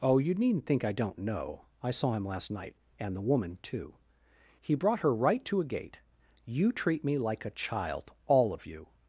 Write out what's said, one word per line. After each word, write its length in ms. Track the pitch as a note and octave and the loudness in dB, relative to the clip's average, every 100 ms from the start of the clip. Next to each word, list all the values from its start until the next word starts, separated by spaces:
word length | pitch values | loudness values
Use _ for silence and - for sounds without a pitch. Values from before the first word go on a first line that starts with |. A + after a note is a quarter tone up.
Oh, 160 | C3 C3+ | 4 4
you 160 | D3 | 4
needn't 320 | F#3 B3 F#3 | 0 2 0
think 180 | - C3+ | 2 2
I 80 | A2 | 2
don't 260 | G2 G#2+ - | 0 -4 -2
know: 480 | G2+ G2 C#2+ D2+ - _ | -4 -4 -6 -10 -16 _
I 80 | B2 | 0
saw 220 | B2+ C3+ | 2 2
him 120 | A2 | 0
last 260 | G2 F#2+ - | -2 -4 -4
night, 240 | G#2 E2 _ _ _ | -6 -8 _ _ _
and 160 | G#2 | -6
the 60 | F#2 | -4
woman 360 | G#2 C#3 F2 F2+ | 0 0 0 -8
too. 340 | - A#2 D2+ - _ _ _ _ _ _ | -10 -8 -10 -16 _ _ _ _ _ _
He 140 | - | -2
brought 240 | C#3+ G3 A#3 | 2 2 2
her 140 | D3+ | 0
right 300 | A2+ C3 B3 | 4 2 2
to 140 | - G3+ | 0 -2
a 60 | |
gate. 340 | D3 G#2 - - _ _ _ _ | -2 -6 -8 -18 _ _ _ _
You 260 | - B2 G#3+ | -6 0 0
treat 320 | - F3 E3 | 2 -2 0
me 140 | C#3+ C#3+ | -2 -2
like 280 | A2 A2 | -2 -4
a 60 | G#2+ | -8
child, 640 | - - A2 E2+ C#2+ - _ - | -8 -4 -2 -2 -6 -10 _ 4
all 280 | C3+ A2+ | 6 6
of 120 | E2 - | 0 -10
you!" 240 | D#2+ D#2+ _ | -14 -16 _